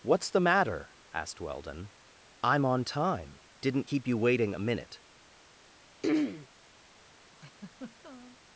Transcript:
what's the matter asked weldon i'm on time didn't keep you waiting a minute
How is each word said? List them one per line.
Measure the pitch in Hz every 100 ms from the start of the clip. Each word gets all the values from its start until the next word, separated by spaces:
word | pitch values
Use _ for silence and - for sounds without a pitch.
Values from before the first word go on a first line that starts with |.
what's | 110 175 -
the | 196
matter | 180 190 143 78 71 - -
asked | 80 78 -
weldon | 82 69 73 73 104 - - - - -
i'm | 117 143
on | 135 127 123
time | 143 175 127 73 71 - -
didn't | 135 131
keep | - 143 123
you | 117
waiting | 117 123 107
a | 90
minute | 107 104 - - - - - - - - - - - - - 302 269 165 139 - - - - - - - - - 143 - 196 - 254 - 320 254 247 247 -